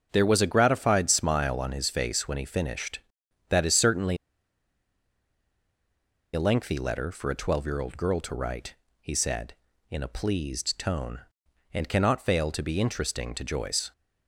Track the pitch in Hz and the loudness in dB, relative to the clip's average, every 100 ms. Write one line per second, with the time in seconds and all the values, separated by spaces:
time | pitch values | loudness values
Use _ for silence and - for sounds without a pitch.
0 | _ 101 101 104 95 113 123 131 113 101 | _ 2 6 6 6 6 6 4 4 2
1 | 87 - 85 76 69 64 65 67 65 - | 4 2 2 2 2 -2 -4 -4 -2 -2
2 | 60 57 - 69 65 95 76 57 - - | -2 -2 -4 -6 -2 -2 -2 -4 -10 -12
3 | _ _ _ _ _ 90 82 - 117 92 | _ _ _ _ _ 2 4 4 4 4
4 | 95 90 _ _ _ _ _ _ _ _ | 0 -2 _ _ _ _ _ _ _ _
5 | _ _ _ _ _ _ _ _ _ _ | _ _ _ _ _ _ _ _ _ _
6 | _ _ _ 82 90 117 - 73 64 57 | _ _ _ 0 2 2 0 -4 -2 -4
7 | 76 - 69 65 - 76 73 71 64 - | -6 -4 -6 -4 -2 -2 -2 -4 -6 -4
8 | 90 87 - 64 62 62 - _ _ _ | -2 -2 -4 -6 -6 -6 -10 _ _ _
9 | - - - 58 60 - _ _ _ 80 | -6 -2 -2 -2 -6 -16 _ _ _ -6
10 | 65 - 104 95 71 65 - - - 82 | -6 -4 -2 0 -2 -4 -6 -4 -2 -2
11 | 60 58 - _ _ _ _ - 80 101 | -4 -10 -16 _ _ _ _ -6 0 2
12 | 101 - - 87 78 - 78 82 117 - | 2 2 2 2 2 -2 -2 0 0 0
13 | 76 - 60 - 69 73 50 - - _ | -4 -4 -6 -8 -4 -4 -2 -4 -4 _
14 | _ _ | _ _